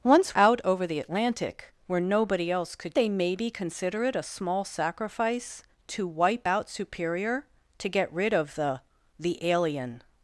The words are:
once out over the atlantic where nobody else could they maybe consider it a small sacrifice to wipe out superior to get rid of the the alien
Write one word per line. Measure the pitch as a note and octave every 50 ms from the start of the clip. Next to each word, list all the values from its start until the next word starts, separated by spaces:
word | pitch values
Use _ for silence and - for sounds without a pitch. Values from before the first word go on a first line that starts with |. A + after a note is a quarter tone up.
| _
once | A#3+ C#4 E4+ F#4+ - -
out | G3 G3+ A3 A#3+ A#3+ -
over | F#3 F#3 F#3 F#3
the | E3 D#3+ D3
atlantic | - - E3 G3+ A3+ B3 A3+ - E3 G2 - - - - _ _ _
where | - F3+ F3
nobody | F3 F#3 G3+ G#3+ A3 G3 G3+ F3 E3+ E3+
else | F3+ F#3 E3+ - -
could | - - F3 -
they | C#4+ A#3 G#3+
maybe | G3+ F#3+ F3 F3 F#3 - A3+ A#3
consider | - - F#3+ E3+ - - F#3+ F#3 F#3+ G#3+ A#3+
it | C4 C4
a | F3+
small | D3 - - - G3 F3 F3+ G3 G3
sacrifice | - - - D#3 E3 E3+ - A3 G3+ - - A3+ A3+ A#3+ B3 - - - - - _ _ _ _
to | - - - G3
wipe | F3 D#3+ D#3 F3 F#3 A3+ A#3+ _
out | F3+ F#3 G#3+ - -
superior | - - G3 _ - - E3+ E3 E3+ F3+ G3+ A3 B3 C4+ - _ _ _ _ _ _ _
to | - G3
get | F3 G3 F3+ -
rid | D3 E3+ G3 G#3+
of | G#3+ E3+ D3+ C#3+ -
the | - D3+ C#3+ C3 C3 _ _ _ _ _ _ _ -
the | D3+ F3 - - E3
alien | E3+ F3 F3 F3 D#3+ D3 C#3 B2+ B2 A#2 A#2 - _ _ _